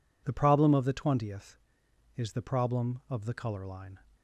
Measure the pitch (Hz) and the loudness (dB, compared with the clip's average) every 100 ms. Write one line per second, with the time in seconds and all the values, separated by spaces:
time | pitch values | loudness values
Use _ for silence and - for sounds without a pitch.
0 | _ _ - 123 143 147 156 143 127 131 | _ _ -8 2 4 6 6 6 2 -2
1 | 156 131 107 98 - _ _ _ _ _ | 0 0 -2 -10 -14 _ _ _ _ _
2 | _ - 113 127 - 131 123 123 120 123 | _ -8 -6 -6 -4 -2 0 0 -2 -4
3 | _ 123 107 - 117 101 95 95 95 95 | _ -8 -6 -6 -6 -6 -8 -12 -14 -18
4 | _ _ | _ _